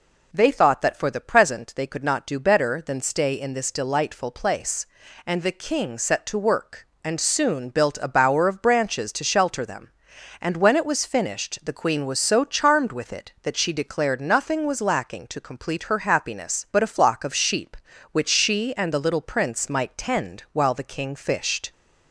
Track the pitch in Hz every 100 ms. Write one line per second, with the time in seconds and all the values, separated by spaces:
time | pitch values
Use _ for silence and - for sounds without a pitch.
0 | _ _ _ 165 254 - 151 131 139 -
1 | 147 120 - 240 175 117 117 - 135 135
2 | 143 135 - 139 139 202 123 143 160 135
3 | - - 139 131 139 131 131 - 131 143
4 | 151 - 123 - 208 151 - - - _
5 | - - - 175 175 - - 311 165 117
6 | - - - 214 208 185 - - - _
7 | 160 160 - - 285 143 123 156 147 -
8 | 127 135 131 143 185 196 233 240 214 -
9 | 107 - 147 202 180 - 117 104 123 _
10 | _ - - - 175 165 196 294 302 294
11 | - 254 160 98 - - - 147 170 151
12 | 135 131 - 220 285 - 294 302 262 123
13 | 113 - - _ - - - 151 139 -
14 | 143 127 143 233 - 311 302 277 202 151
15 | 123 101 - - - 127 - 160 - 214
16 | 196 165 - 104 85 - - 202 220 -
17 | 131 113 139 - - 170 - - _ -
18 | - 156 147 - - 208 240 247 175 147
19 | 156 165 - 240 147 113 - 139 123 -
20 | - 247 98 87 - 156 139 127 135 -
21 | 135 139 - 117 - - - _ _ _
22 | _